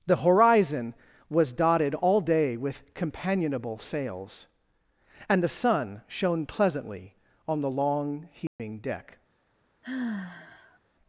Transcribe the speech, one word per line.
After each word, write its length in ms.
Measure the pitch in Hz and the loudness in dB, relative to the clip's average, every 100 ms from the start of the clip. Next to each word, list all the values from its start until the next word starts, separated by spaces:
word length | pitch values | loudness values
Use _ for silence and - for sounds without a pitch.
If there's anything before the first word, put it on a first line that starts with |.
| - | 0
The 100 | 151 | 2
horizon 760 | 160 185 233 226 156 143 117 - _ _ _ | 4 6 8 6 4 -2 -6 -12 _ _ _
was 240 | 156 143 | 0 0
dotted 420 | 123 165 165 143 | 2 2 4 2
all 260 | 139 180 208 | 0 2 2
day 360 | 165 160 143 117 | 2 2 2 0
with 260 | 139 - _ | -6 -8 _
companionable 840 | - 165 - 180 190 156 131 117 110 | -6 -6 -4 -2 -2 0 -2 -6 -10
sails, 680 | - 151 131 92 98 - - _ _ _ _ _ _ - - | -6 -6 -4 -8 -10 -14 -18 _ _ _ _ _ _ -20 0
and 160 | 190 | 2
the 40 | 170 | 2
sun 540 | - 240 175 110 101 _ | 2 2 2 0 -8 _
shone 380 | - 185 165 151 | -2 0 0 -2
pleasantly 720 | - 196 139 113 95 95 _ _ _ - | 2 2 2 -8 -12 -14 _ _ _ -4
on 140 | 156 | -2
the 80 | 139 | -2
long, 580 | 131 143 147 147 147 170 | 0 0 0 -2 -6 -12
heaving 460 | - 160 - 110 107 | -10 -12 -8 -10 -8
deck. 400 | 131 90 - - _ _ _ _ _ _ - 262 240 208 180 170 - - - _ _ _ | -8 -8 -10 -20 _ _ _ _ _ _ -10 -6 -4 -6 -8 -16 -20 -20 -20 _ _ _